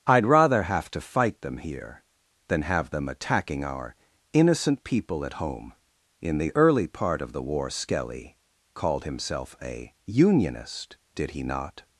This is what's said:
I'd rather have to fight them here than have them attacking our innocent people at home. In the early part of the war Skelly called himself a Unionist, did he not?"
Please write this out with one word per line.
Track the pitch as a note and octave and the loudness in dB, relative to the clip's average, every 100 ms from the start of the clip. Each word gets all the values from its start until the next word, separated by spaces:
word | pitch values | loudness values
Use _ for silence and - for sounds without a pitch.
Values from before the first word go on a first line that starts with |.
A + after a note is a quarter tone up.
| - | 6
I'd | B2+ | 4
rather | A2 D#3 D#3+ A#2 | 8 6 6 4
have | F2+ F2+ - | 2 -2 -2
to | - | -10
fight | - C3 A#2+ - | -4 0 0 -2
them | C#2+ B1+ | -10 -8
here | E2 C2+ A#1 - _ _ _ _ - | -8 -10 -12 -18 _ _ _ _ -2
than | E2+ | -2
have | D2+ F2+ D2 | 0 -2 -2
them | D2+ C#2 | -4 -6
attacking | C2 - A2 - C#2+ | -8 0 0 0 -6
our | C#2 C2+ A#1+ _ _ _ _ | -6 -8 -10 _ _ _ _
innocent | D3+ E3+ D#3+ - C#3 | 6 6 6 0 -2
people | - A#2 - D#2+ C#2 | -2 -2 -2 -6 -6
at | |
home. | - D#2 B1 A#1 - _ _ _ _ | -6 -6 -6 -12 -20 _ _ _ _
In | E2+ D2+ | -2 0
the | D#2 D3+ | 0 4
early | D#3+ C3+ E2+ | 4 4 -2
part | - G2 D2+ | -4 -2 -2
of | C2+ | -4
the | C#2 | -8
war | C2 D2 C2 | -4 -4 -4
Skelly | - - E2+ A#1+ B1 A#1+ _ _ _ _ | -8 -4 -4 -4 -10 -16 _ _ _ _
called | - E2+ C#2 | -4 -2 -2
himself | D#2 B1+ - C#2 C2 - | -4 -8 -6 -6 -8 -12
a | B1+ A#1 A#1+ _ | -10 -10 -14 _
Unionist, | - A#2 F#3+ F3 E2 A#1 A1+ - - - _ | -2 4 6 6 2 -2 -10 -14 -14 -20 _
did | - C#2 | -8 -6
he | C#2+ | -4
not?" | B1+ C2+ C#2+ - _ | -4 -4 -6 -14 _